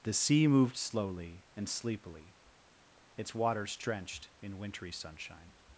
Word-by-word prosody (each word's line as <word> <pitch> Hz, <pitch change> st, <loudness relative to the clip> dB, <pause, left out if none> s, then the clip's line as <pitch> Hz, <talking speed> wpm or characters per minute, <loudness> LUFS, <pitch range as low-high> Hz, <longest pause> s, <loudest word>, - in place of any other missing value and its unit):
The 110 Hz, -, -2 dB
sea 150 Hz, +8 st, +7 dB
moved 130 Hz, -3 st, +6 dB
slowly 95 Hz, -7 st, -4 dB
and 100 Hz, -2 st, -5 dB
sleepily, 100 Hz, -9 st, -6 dB, 0.8 s
its -, -, -7 dB
waters 115 Hz, -3 st, 0 dB
drenched 105 Hz, -8 st, -6 dB
in 100 Hz, -1 st, -11 dB
wintry 100 Hz, -3 st, -9 dB
sunshine. 80 Hz, -3 st, -11 dB
105 Hz, 125 wpm, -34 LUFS, 90-115 Hz, 0.8 s, sea